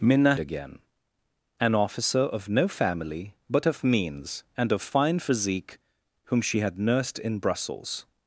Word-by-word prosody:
Minna 140 Hz, +4 st, +7 dB
again, 70 Hz, -4 st, -7 dB, 0.8 s
an 115 Hz, -1 st, +4 dB
officer 115 Hz, +5 st, +2 dB
of 110 Hz, -6 st, -2 dB
no 140 Hz, -, +4 dB
family 85 Hz, -, -3 dB
but 145 Hz, +3 st, +1 dB
of 160 Hz, -3 st, +1 dB
means 90 Hz, -, 0 dB
and 120 Hz, -2 st, 0 dB
of 105 Hz, -, +2 dB
fine 150 Hz, +5 st, +2 dB
physique 100 Hz, -, -1 dB, 0.5 s
whom 120 Hz, -1 st, +2 dB
she 110 Hz, -1 st, +1 dB
had 100 Hz, -3 st, -2 dB
nursed 125 Hz, +5 st, +1 dB
in 110 Hz, -1 st, -3 dB
Brussels. -, -, -3 dB
110 Hz, 145 wpm, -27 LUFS, 95-130 Hz, 0.8 s, Minna